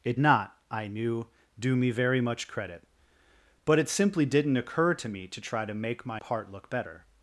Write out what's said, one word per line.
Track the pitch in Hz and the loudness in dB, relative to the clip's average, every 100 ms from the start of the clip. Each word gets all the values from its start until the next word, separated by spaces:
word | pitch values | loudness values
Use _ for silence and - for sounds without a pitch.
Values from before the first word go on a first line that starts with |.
It | 120 120 | 0 2
not, | 147 123 95 _ _ | 6 6 2 _ _
I | 113 107 | -6 -4
knew, | 107 117 117 117 _ _ - | -2 -2 -2 -6 _ _ -4
do | 123 127 | 0 2
me | 123 | 2
very | 117 123 127 | 2 2 2
much | 120 117 - | 0 -2 -6
credit, | - 95 85 _ _ _ _ _ _ _ _ | -8 -8 -12 _ _ _ _ _ _ _ _
but | - 156 | 2 4
it | 156 | 2
simply | - 202 180 139 | 2 2 2 4
didn't | 139 147 127 | 4 4 0
occur | - - 170 | 0 0 2
to | 170 117 | 0 -6
me | 98 92 | -8 -10
to | - | -12
try | - 113 107 | -6 -6 -4
to | |
make | 107 113 120 127 | -6 -6 -6 -8
my | 110 | -10
part | - 113 95 | -4 -6 -6
look | 98 - | -16 -6
better. | 127 90 82 _ _ | -6 -6 -14 _ _